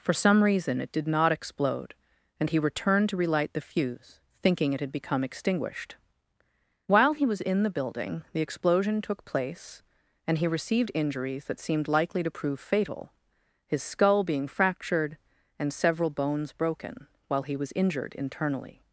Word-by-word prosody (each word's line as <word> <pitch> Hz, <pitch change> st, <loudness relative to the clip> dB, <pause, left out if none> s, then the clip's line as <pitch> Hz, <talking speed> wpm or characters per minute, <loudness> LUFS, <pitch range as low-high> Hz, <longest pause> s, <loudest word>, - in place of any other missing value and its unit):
For 175 Hz, -, +2 dB
some 205 Hz, +5 st, +7 dB
reason 185 Hz, -11 st, +2 dB
it -, -, -8 dB
did 155 Hz, 0 st, -3 dB
not 160 Hz, +1 st, +4 dB
explode, 140 Hz, -3 st, -3 dB, 0.5 s
and 155 Hz, -, 0 dB
he 160 Hz, -, +2 dB
returned 195 Hz, +7 st, +3 dB
to 200 Hz, -2 st, -4 dB
relight 160 Hz, -4 st, +1 dB
the 155 Hz, -, -4 dB
fuse, 130 Hz, -6 st, -5 dB, 0.2 s
thinking 165 Hz, -7 st, +3 dB
it 135 Hz, -, -2 dB
had 140 Hz, -2 st, -5 dB
become 135 Hz, -2 st, -2 dB
extinguished. 185 Hz, +7 st, -4 dB, 0.9 s
While 215 Hz, +10 st, +7 dB
he 290 Hz, -1 st, +1 dB
was 210 Hz, -7 st, 0 dB
in 190 Hz, +2 st, +1 dB
the 215 Hz, -, +1 dB
building 155 Hz, +1 st, -5 dB
the 160 Hz, -, -3 dB
explosion 185 Hz, +6 st, +2 dB
took 205 Hz, -1 st, -6 dB
place, 125 Hz, -10 st, -5 dB, 0.4 s
and 160 Hz, -1 st, +1 dB
he 170 Hz, -, +2 dB
received 220 Hz, +8 st, 0 dB
injuries 135 Hz, -3 st, -2 dB
that -, -, -6 dB
seemed 155 Hz, -2 st, -2 dB
likely 160 Hz, +4 st, +2 dB
to 165 Hz, -, -2 dB
prove 140 Hz, -3 st, -4 dB
fatal, 200 Hz, 0 st, -2 dB, 0.6 s
his -, -, -2 dB
skull 200 Hz, 0 st, +4 dB
being 145 Hz, -6 st, -2 dB
fractured 165 Hz, -3 st, 0 dB, 0.4 s
and 145 Hz, -2 st, -2 dB
several 165 Hz, 0 st, +2 dB
bones 145 Hz, +1 st, -2 dB
broken, 160 Hz, -2 st, -4 dB, 0.2 s
while 135 Hz, -1 st, 0 dB
he 140 Hz, 0 st, -4 dB
was 140 Hz, -1 st, -5 dB
injured 185 Hz, -7 st, -1 dB
internally. 140 Hz, 0 st, -5 dB
160 Hz, 165 wpm, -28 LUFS, 145-190 Hz, 0.9 s, some